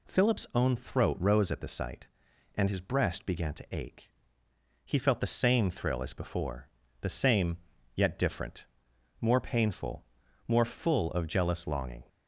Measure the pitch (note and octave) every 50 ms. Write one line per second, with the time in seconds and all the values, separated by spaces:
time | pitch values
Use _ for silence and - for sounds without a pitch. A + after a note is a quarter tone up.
0 | _ - - F#3 G3 A3+ G#3+ G#3 - - - A#2+ B2 C3 B2+ - - - - C3
1 | A2+ E2+ D2 - F2 G2+ G#2 G#2+ G2+ E2 D#2 - - - - - B1+ A#1+ B1 -
2 | - _ _ _ _ _ _ _ _ _ _ - G2 G2 G2+ F#2 F2+ - - C#3
3 | B2+ G2 - - - - F2+ E2 E2+ D#2 D2+ - - _ - D#2+ B1+ - _ -
4 | - _ _ _ _ _ _ _ _ _ _ _ _ _ _ _ _ - - C3+
5 | - D3 B2 - G#2 - - - - B2 B2+ B2 G#2 F#2 - - - D#2+ C2 B1
6 | C2 - - - - - - F#2 D#2 C2+ A#1+ B1 - _ _ _ _ _ _ _
7 | - F#2+ - - - C3+ A#2 G2+ F2+ E2+ E2 - - - _ _ _ _ _ -
8 | G2+ F2+ E2 - F#2 E2 - - A#1 A1+ - - - _ _ _ _ _ _ _
9 | _ _ _ _ A#2 A2 A#2+ B2+ - - - A#2 A2+ G#2+ G2 - - A#1+ - -
10 | _ _ _ _ _ _ _ _ _ - A#2 A#2 A#2 A#2 - - - E3+ D#3 A2+
11 | E2+ E2 - F2 E2+ D#2+ - F#2+ F2+ F2 F2 - - D#2 D2+ C#2 C2 B1+ A#1+ A#1
12 | - _ _ _ _